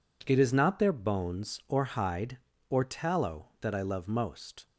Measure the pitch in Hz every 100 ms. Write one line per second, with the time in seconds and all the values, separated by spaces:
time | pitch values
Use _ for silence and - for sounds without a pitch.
0 | _ _ - 131 131 135 156 196 202 143
1 | 98 101 87 90 104 - _ 135 135 -
2 | 95 87 120 127 _ _ _ 131 131 -
3 | 165 180 101 78 - _ 110 101 95 95
4 | 87 113 107 - - - -